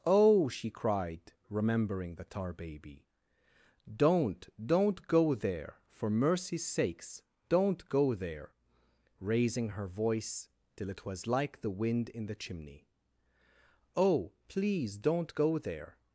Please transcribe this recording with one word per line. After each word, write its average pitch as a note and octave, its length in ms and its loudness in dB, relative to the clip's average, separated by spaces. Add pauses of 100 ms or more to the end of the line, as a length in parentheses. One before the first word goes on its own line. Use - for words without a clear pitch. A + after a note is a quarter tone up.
"Oh!" G3+ 440 6
she - 200 -6
cried, F#2+ 640 -2 (160)
remembering G2+ 640 0
the F2+ 80 -12
tar F2+ 300 -6
baby. D2+ 520 -12 (880)
"Don't! C#3+ 540 2 (160)
Don't F3+ 440 2
go D#3+ 280 4
there! F2 520 -4
For - 220 -4
mercy's D#3+ 560 0
sakes, - 580 -4 (260)
don't F#3+ 400 2
go C#3 260 2
there!" E2 380 -8 (680)
raising A2+ 500 0
her G2+ 200 -6
voice A2 640 -2 (260)
till F#2+ 140 -6
it - 160 -10
was F#2+ 200 -8
like C3 360 -2
the A2 80 -4
wind A2+ 400 -2
in A2 180 -8
the G#2 80 -8
chimney. D2+ 500 -14 (1080)
"Oh, F3 360 2 (160)
please F3+ 500 -2
don't D#3+ 380 0
go D#3 240 2
there!" D#2+ 400 -8 (160)